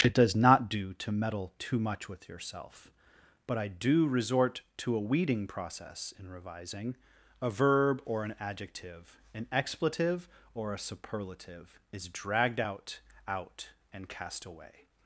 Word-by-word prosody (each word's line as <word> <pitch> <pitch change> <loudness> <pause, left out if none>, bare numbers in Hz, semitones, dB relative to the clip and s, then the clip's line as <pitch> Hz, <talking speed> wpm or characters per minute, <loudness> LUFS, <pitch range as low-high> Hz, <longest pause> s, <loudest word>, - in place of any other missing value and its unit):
It 120 - +6
does 120 -3 +7
not 125 +1 +9
do 100 -2 -4
to 100 +4 -6
meddle 105 -3 -2
too 125 - -1
much 105 -3 -3
with - - -13
yourself. - - -12 0.6
But 125 - -1
I 105 -2 -2
do 135 - +4
resort 125 0 +2 0.2
to 120 - -1
a - - +1
weeding 125 - +1
process 95 - -8
in 95 -2 -15
revising; 90 +6 -9 0.5
a 125 - +1
verb 140 +3 +5
or 110 -1 -2
an 110 +1 -6
adjective, 90 -4 -10
an 110 +1 -7
expletive 170 +6 0 0.2
or 110 -3 -4
a 100 - -7
superlative, 95 -4 -9
is 95 -3 -9
dragged 115 +6 +1
out 105 -4 -4 0.3
out 95 -2 -6 0.2
and 95 -1 -13
cast - - -8
away. - - -18
110 Hz, 145 wpm, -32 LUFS, 95-125 Hz, 0.6 s, not